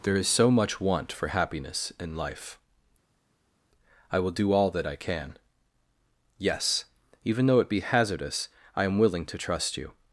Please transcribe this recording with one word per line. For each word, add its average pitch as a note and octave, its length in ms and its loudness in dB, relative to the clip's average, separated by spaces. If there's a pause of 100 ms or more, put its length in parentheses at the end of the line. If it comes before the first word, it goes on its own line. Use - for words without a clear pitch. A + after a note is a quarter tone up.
There G2 120 2
is F#2+ 120 0
so A#2+ 240 4
much A2 300 2
want F#2 300 0
for - 180 -6
happiness D#2+ 680 -4
in E2 160 -10
life." - 440 -8 (1500)
"I - 80 0
will F#2 120 0
do G2 220 2
all G2 200 4
that E2+ 140 -2
I D2 100 -6
can." - 420 -6 (1000)
"Yes. - 480 -2 (400)
Even A#2+ 220 2
though C3 140 6
it - 80 0
be G2+ 120 0
hazardous, F#2 680 0 (280)
I F#2+ 80 2
am G2 140 2
willing F#2 280 4
to - 120 -12
trust - 380 -4
you. - 180 -10 (180)